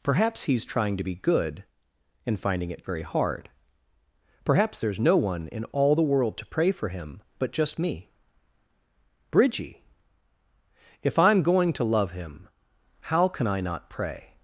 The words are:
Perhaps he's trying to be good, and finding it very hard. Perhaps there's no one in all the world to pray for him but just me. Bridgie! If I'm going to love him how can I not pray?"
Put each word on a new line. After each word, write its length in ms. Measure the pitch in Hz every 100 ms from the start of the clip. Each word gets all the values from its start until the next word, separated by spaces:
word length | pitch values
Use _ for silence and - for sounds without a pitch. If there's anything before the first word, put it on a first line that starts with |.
Perhaps 400 | - 139 220 226
he's 220 | - 123
trying 320 | - 123 104 98
to 60 |
be 120 | 90
good, 480 | 90 - 160 80 76 - _ _ _ _ _
and 140 | - 107
finding 320 | 101 90 87
it 140 | 85
very 180 | - 82
hard. 460 | 80 165 98 62 - _ _ _ _ _ _ _ _ _
Perhaps 380 | - 143 220 -
there's 200 | 110 95
no 160 | 139 185
one 320 | 104 87 80
in 160 | 110 113
all 300 | 139 143 151
the 60 |
world 360 | 156 139 117 -
to 80 | -
pray 260 | - 175
for 160 | 190 98
him 340 | 90 76 85 _ _
but 140 | 127
just 260 | - 151 -
me. 320 | 170 87 - _ _ _ _ _ _ _ _ _ _ _ _
Bridgie! 540 | 165 254 - 71 - _ _ _ _ _ _ _ _ _ _ _ _
If 160 | 127 -
I'm 240 | 185 208
going 320 | 156 180 180
to 100 | -
love 280 | 113 110 98
him 360 | 90 82 73 - _ _ _ _ _
how 260 | - 165 180
can 200 | - 113
I 120 | 98
not 300 | 90 85 _
pray?" 440 | - 87 71 - _